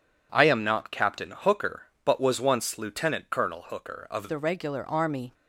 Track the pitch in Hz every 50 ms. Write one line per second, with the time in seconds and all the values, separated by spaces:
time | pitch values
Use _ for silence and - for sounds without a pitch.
0 | _ _ _ _ _ _ - - 147 156 135 113 107 107 110 104 - - - -
1 | 110 101 - - 95 82 - - - 196 208 - - 92 - - - _ _ _
2 | _ - 123 - 131 131 123 113 123 139 131 117 - - - - 113 104 - -
3 | - 160 131 98 - _ - 131 113 92 82 85 - - 110 92 _ - - -
4 | - - - 110 101 101 156 147 147 160 185 175 - 147 143 127 - - 156 156
5 | 165 160 143 131 123 123 _ _ _